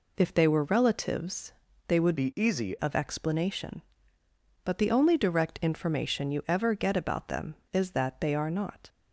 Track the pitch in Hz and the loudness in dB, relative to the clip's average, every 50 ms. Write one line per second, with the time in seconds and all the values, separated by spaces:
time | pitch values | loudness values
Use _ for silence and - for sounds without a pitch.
0 | _ _ _ - 185 - - 170 165 156 151 156 147 147 190 233 247 240 214 - | _ _ _ 0 0 2 4 4 4 6 4 2 2 2 2 4 4 4 2 0
1 | - - 120 - 156 185 - - - - - _ _ _ _ _ _ - 175 170 | -4 -4 -4 -4 -4 -6 -8 -10 -12 -14 -18 _ _ _ _ _ _ 0 2 4
2 | 165 175 165 147 135 131 - - 214 233 185 127 113 95 92 - - 147 - - | 4 2 2 2 -2 -2 0 0 0 0 0 0 -4 -4 -2 -2 -4 -2 0 -2
3 | 147 - - - - 160 156 160 170 196 - - - - - 165 _ _ _ _ | -2 -2 -8 -4 -2 -2 0 0 -2 -2 -4 -6 -10 -10 -12 -14 _ _ _ _
4 | _ _ _ _ _ _ _ _ _ _ _ _ _ - 180 - 208 202 220 254 | _ _ _ _ _ _ _ _ _ _ _ _ _ -4 0 0 2 2 4 4
5 | 294 330 349 294 - 185 165 165 160 - - - - 160 156 - - 170 156 131 | 4 4 4 4 2 2 2 2 0 0 -2 -2 -2 -2 -2 0 -2 -2 -2 0
6 | 123 127 - - 143 143 143 147 - - 170 185 226 233 214 208 - 190 196 185 | -2 -4 -4 -4 -4 -2 -2 -4 -2 -2 -2 0 0 -2 -2 0 -2 -2 -2 -2
7 | - - - - - - - 71 - - 151 _ _ _ - 185 190 185 - 135 | -2 -2 -4 -4 -6 -6 -6 -6 -6 -8 -12 _ _ _ -2 -2 -2 0 -2 -2
8 | 131 131 - - 160 151 147 147 151 160 165 196 208 - - - - - _ _ | -2 -2 -2 -4 -2 -2 0 -2 -2 -2 -4 -4 -6 -6 -10 -16 -20 -20 _ _
9 | _ _ | _ _